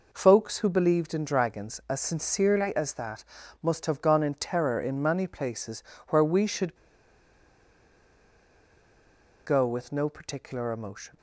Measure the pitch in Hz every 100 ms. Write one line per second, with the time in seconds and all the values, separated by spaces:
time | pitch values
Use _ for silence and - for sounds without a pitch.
0 | _ - 190 208 - - 208 180 175 175
1 | 160 156 147 139 117 104 107 - - 135
2 | - 165 - - 196 202 202 - 147 -
3 | 117 110 - - - - 160 160 - 147
4 | 156 156 147 143 - 175 147 117 82 139
5 | 151 180 185 - 131 117 - 113 - -
6 | - 156 156 185 208 - 175 _ _ _
7 | _ _ _ _ _ _ _ _ _ _
8 | _ _ _ _ _ _ _ _ _ _
9 | _ _ _ _ - 139 123 120 - 143
10 | 151 - - 139 - 127 120 113 104 95
11 | - _